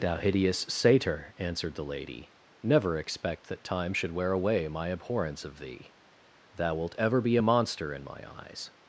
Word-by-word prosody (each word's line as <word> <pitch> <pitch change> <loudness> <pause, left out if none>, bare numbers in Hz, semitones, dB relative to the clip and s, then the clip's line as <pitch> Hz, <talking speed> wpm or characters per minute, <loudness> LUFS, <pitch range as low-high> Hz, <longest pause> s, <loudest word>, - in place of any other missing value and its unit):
"Thou 85 -3 0
hideous 95 +1 +2
satyr," - - +3
answered 85 -3 -4
the 75 - -7
lady, 70 0 -10 0.3
"never 115 - +4
expect 75 - -5
that - - -9
time 90 0 -3
should 85 - -1
wear 90 +2 -1
away 95 -3 +1
my 80 +2 -5
abhorrence 90 - -4
of - - -14
thee. 65 - -14 0.6
Thou 85 -1 -1
wilt 85 +2 -5
ever 115 +3 +3
be 120 0 +3
a 120 - +6
monster 110 -9 +2
in 70 -1 -9
my 70 - -14
eyes." - - -12
90 Hz, 175 wpm, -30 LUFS, 80-100 Hz, 0.6 s, a